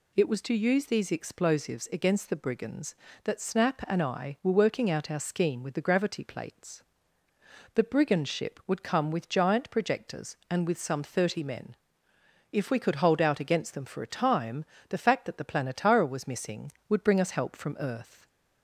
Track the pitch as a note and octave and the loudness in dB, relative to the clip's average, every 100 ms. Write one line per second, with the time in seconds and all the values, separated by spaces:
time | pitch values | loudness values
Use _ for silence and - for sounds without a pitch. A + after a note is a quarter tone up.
0 | _ - G#3 G#3 - A3+ A3+ C4+ - A3+ | _ 2 2 0 -2 0 2 0 2 -2
1 | F#3+ E3 - - F3 D3+ - A#2+ - C#3+ | 0 -4 -6 -2 2 2 -2 -10 -8 -2
2 | F#3 G3+ - E3 C3 B2 A2+ - D3 - | 0 0 -2 -4 -4 -6 -8 -8 -12 -14
3 | - - - - - A3+ A#3+ - - F#3 | -20 -8 -6 -4 -2 2 2 0 -4 0
4 | C#3+ A#2+ C#3 C#3 F#3 F#3 G#3+ - A3+ D#3 | 0 -4 -10 -4 2 4 4 2 0 0
5 | - D3+ - - E3+ B2 C3 C#3+ D3 F#3 | -2 -6 -6 0 0 0 -6 -4 2 2
6 | G3+ - - B2 - _ - - _ _ | 2 -6 -12 -10 -12 _ -20 -20 _ _
7 | _ _ _ _ _ - - - A3 C4+ | _ _ _ _ _ -20 -2 0 2 2
8 | D4+ F3+ C#3 - - - - F#3 - E3+ | 4 2 0 -4 -6 -8 -4 -4 0 0
9 | D3+ E3 - F#3+ F3+ A3 D4 A#3 G3 C3+ | 0 -4 -2 2 4 2 0 -4 -2 -4
10 | - - - - _ F3 E3+ E3+ - D3 | -4 -12 -12 -16 _ -2 0 -2 -2 -4
11 | C#3+ - F3 - C#3 A#2+ - - _ _ | -2 0 0 0 -6 -8 -12 -20 _ _
12 | _ _ _ _ _ G#3 - B3 - D3+ | _ _ _ _ _ -2 2 0 2 4
13 | E3+ D#3 D#3 D3 C#3 E3+ - D3 C3 - | 4 6 4 2 0 0 0 -10 -10 -10
14 | A#2+ - B3+ G3+ A2+ C3 D#3 - _ F#3+ | -10 0 2 2 0 -8 -10 -18 _ 2
15 | - C4 - - D3 D3+ C3 - G3+ A#3 | 2 2 -2 -10 -4 -2 -2 0 4 4
16 | D3 C3 - B2 - G#2+ C3+ _ _ G#3 | 2 -2 -6 -8 -8 -10 -12 _ _ 2
17 | - F#3+ F3+ - B2 - D3+ C#3+ C3 A2+ | 4 4 2 0 -4 -4 -8 -4 -6 -6
18 | - - _ _ _ _ | -12 -20 _ _ _ _